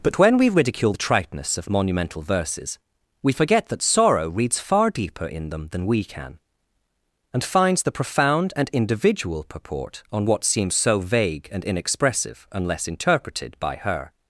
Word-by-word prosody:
But -, -, 0 dB
when 210 Hz, +7 st, +7 dB
we 255 Hz, 0 st, +6 dB
ridicule 125 Hz, -, +2 dB
the 100 Hz, -, -4 dB
triteness -, -, -1 dB
of -, -, -10 dB
monumental 90 Hz, -5 st, -1 dB
verses, 85 Hz, -2 st, -3 dB, 0.5 s
we 135 Hz, -, +4 dB
forget 160 Hz, -, +2 dB
that -, -, -6 dB
Sorrow 220 Hz, -, +4 dB
reads 115 Hz, +7 st, 0 dB
far 210 Hz, +4 st, +3 dB
deeper 110 Hz, -, -6 dB
in 80 Hz, 0 st, -9 dB
them 80 Hz, 0 st, -10 dB
than 90 Hz, 0 st, -5 dB
we 110 Hz, 0 st, +1 dB
can, -, -, -14 dB, 1.0 s
and 125 Hz, -, -1 dB
finds 185 Hz, -1 st, +3 dB
the -, -, -1 dB
profound 150 Hz, +6 st, +1 dB
and 140 Hz, -2 st, -1 dB
individual 115 Hz, -, 0 dB
purport 75 Hz, -, -11 dB
on 105 Hz, -1 st, -2 dB
what 110 Hz, -1 st, +1 dB
seems 95 Hz, -5 st, +2 dB
so 110 Hz, -4 st, +4 dB
vague 90 Hz, -6 st, -1 dB
and 95 Hz, -2 st, -7 dB
inexpressive 90 Hz, -4 st, -1 dB
unless 90 Hz, -3 st, -4 dB
interpreted 80 Hz, 0 st, -1 dB
by -, -, -4 dB
her. -, -, -5 dB
110 Hz, 165 wpm, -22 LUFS, -, 1.0 s, when